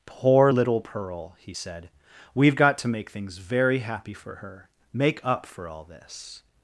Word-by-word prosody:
"Poor 135 +2 +4
little 120 -3 +1
pearl," 95 -5 -12
he - - -18
said. 85 -2 -12 0.5
"We've 140 +2 +4
got 145 -1 +4
to 125 - -6
make 110 -3 -5
things 100 -3 -12
very 130 +7 0
happy 110 -3 -10
for - - -16
her, 95 -2 -18 0.2
make 145 +6 0
up 125 -2 -3
for 90 -3 -15
all 80 -1 -15
this!" 80 0 -17
115 Hz, 170 wpm, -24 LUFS, 95-130 Hz, 0.5 s, Poor